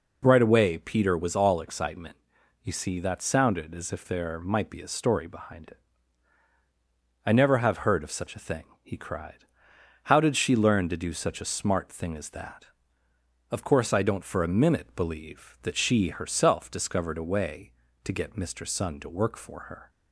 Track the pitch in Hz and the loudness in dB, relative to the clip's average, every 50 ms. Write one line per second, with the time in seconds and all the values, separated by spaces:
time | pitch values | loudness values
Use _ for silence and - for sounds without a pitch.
0 | _ _ _ _ - 127 127 127 120 110 113 113 107 90 82 80 _ - - 113 | _ _ _ _ 6 6 8 8 8 8 8 6 6 4 2 -4 _ -2 0 2
1 | 101 98 90 82 85 87 - 98 101 101 92 82 80 - - - 85 76 - - | 2 4 2 2 0 -2 0 4 4 4 4 2 -2 -10 -6 -6 -6 -6 -6 -10
2 | 82 - - _ _ _ _ _ _ _ _ _ _ - 82 - - 98 92 90 | -14 -16 -16 _ _ _ _ _ _ _ _ _ _ -8 -8 -6 -4 -4 -4 -2
3 | 87 95 90 - - - - 135 135 120 101 80 78 80 82 85 85 - - - | -2 -4 -4 -4 -4 0 2 2 4 2 2 -2 -4 -8 -12 -10 -8 -8 -8 -10
4 | - - 92 87 85 82 80 82 85 92 104 107 87 - - 80 82 76 - - | -6 -6 -4 -4 -4 -4 -6 -8 -4 -2 -2 -2 -2 -4 -10 -14 -12 -10 -10 -2
5 | - 127 110 82 80 85 - - - - 90 85 78 - - _ _ _ _ _ | 0 0 0 0 -2 -8 -14 -16 -16 -16 -18 -18 -18 -20 -20 _ _ _ _ _
6 | _ _ _ _ _ _ _ _ _ _ _ _ _ _ _ _ _ _ _ _ | _ _ _ _ _ _ _ _ _ _ _ _ _ _ _ _ _ _ _ _
7 | _ _ _ _ _ 107 110 120 139 139 135 120 123 113 95 - - 113 101 80 | _ _ _ _ _ 4 4 6 6 6 4 4 4 2 0 2 2 2 2 2
8 | 73 - - - - - - - - - 80 78 - _ _ _ _ - - - | 0 -6 -10 -10 -10 -10 -12 -16 -8 -8 -8 -8 -8 _ _ _ _ -12 -12 -12
9 | - - 85 78 78 76 - _ _ _ _ _ _ _ _ - - _ _ _ | -8 -10 -10 -10 -10 -14 -16 _ _ _ _ _ _ _ _ -20 -20 _ _ _
10 | _ - 139 151 156 156 135 - - - 131 113 104 107 104 98 90 82 87 80 | _ 4 4 6 6 4 2 2 2 2 2 4 6 4 4 4 2 0 -2 -4
11 | 90 87 80 - - - - - - - - - - 104 98 90 - _ - - | -4 -6 -6 -4 -6 -6 -6 -6 -8 -6 -6 -2 0 0 0 0 -2 _ -10 -8
12 | - 87 80 76 73 - - - - - - - - _ _ _ _ _ _ _ | -8 -8 -8 -10 -12 -14 -12 -12 -12 -12 -14 -18 -20 _ _ _ _ _ _ _
13 | _ _ _ _ _ _ _ _ _ _ 135 - - - 147 131 113 - - 101 | _ _ _ _ _ _ _ _ _ _ -8 -8 2 2 2 2 4 2 2 2
14 | 101 107 98 92 - - - 95 85 85 92 104 139 170 147 - - - _ - | 2 2 0 -2 -6 -4 -2 0 0 2 2 2 4 4 2 0 -4 -10 _ -4
15 | 90 82 80 78 80 78 78 - - - - _ - 90 - - - - 127 113 | -4 -4 -4 -8 -10 -14 -16 -18 -20 -20 -20 _ -8 -6 -4 -2 0 2 4 4
16 | 95 80 - - 90 - - - - 165 110 78 - - - 90 - - - 92 | 2 2 -2 -8 -8 -6 -2 2 4 4 4 2 -4 -10 -8 -8 -6 -2 -2 -2
17 | 85 82 78 80 80 82 95 104 95 76 76 87 101 _ _ _ _ _ _ _ | -2 -2 -6 -6 -4 -2 0 0 0 -2 -6 -12 -16 _ _ _ _ _ _ _
18 | _ - 98 - 82 - - 101 92 - - - 82 - - - 104 87 73 71 | _ -6 -4 -4 -6 -6 -6 -8 -6 -6 -8 -10 -8 -8 -4 -2 -2 -4 -4 -8
19 | - 71 82 90 107 113 - - - - - - - - 80 - - _ _ _ | -12 -10 -2 0 0 0 0 -8 -16 -14 -14 -14 -14 -14 -16 -18 -18 _ _ _
20 | _ _ | _ _